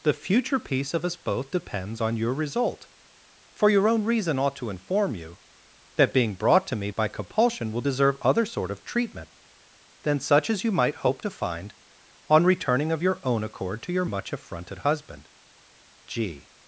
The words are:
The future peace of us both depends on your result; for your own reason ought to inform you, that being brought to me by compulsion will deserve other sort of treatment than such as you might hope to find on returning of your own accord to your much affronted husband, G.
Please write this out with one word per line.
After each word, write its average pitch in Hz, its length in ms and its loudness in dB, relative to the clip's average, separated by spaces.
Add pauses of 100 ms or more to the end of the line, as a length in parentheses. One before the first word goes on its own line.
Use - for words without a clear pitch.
The 147 100 2
future 247 460 0
peace 139 360 -4
of 160 100 -2
us 175 100 -4
both 113 360 -4
depends 110 500 -4
on 113 160 0
your 113 160 0
result; 151 540 -4 (640)
for 214 160 4
your 202 180 4
own 226 160 2
reason 196 360 0
ought 139 160 0
to 113 160 -6
inform 180 420 -2
you, 85 240 -10 (580)
that 139 200 4
being 117 200 2
brought 131 320 4
to - 80 -4
me 101 140 -2
by 107 180 0
compulsion 120 640 0
will 120 120 -4
deserve 135 400 2
other 170 240 2
sort 92 260 -6
of - 140 -8
treatment 226 420 -6 (760)
than 147 180 0
such 151 280 4
as 220 140 0
you 226 80 0
might 143 320 0
hope 135 180 0
to 202 100 -4
find 90 420 -6 (560)
on 160 160 6
returning 160 460 2
of 156 100 -2
your 185 220 -2
own 117 200 0
accord 107 380 -6
to - 120 -6
your 180 120 0
much 101 300 -4
affronted 87 480 -10
husband, 139 480 -4 (800)
G. 90 420 -6 (180)